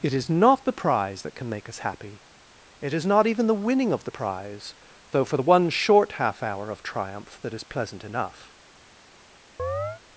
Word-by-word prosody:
It 150 -5 -1
is 135 +2 -2
not 250 +11 +6
the 255 - +1
prize 95 -1 -1
that - - -11
can 125 -3 -9
make 105 0 -8
us 115 - -11
happy; 105 -1 -8 0.6
it 140 +1 -5
is 165 +1 -1
not 210 +3 +5
even 225 0 +1
the 220 -2 +2
winning 250 0 +2
of - - -2
the - - -8
prize, 100 +2 -8 0.3
though 135 -1 +2
for 150 - -1
the 135 +1 -1
one 180 -1 +7
short 205 +5 +5
half - - -2
hour 105 -1 -5
of 105 - -10
triumph 100 +2 -8
that 120 - -7
is 110 - -8
pleasant - - -7
enough. - - -7
140 Hz, 190 wpm, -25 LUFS, -, 0.6 s, one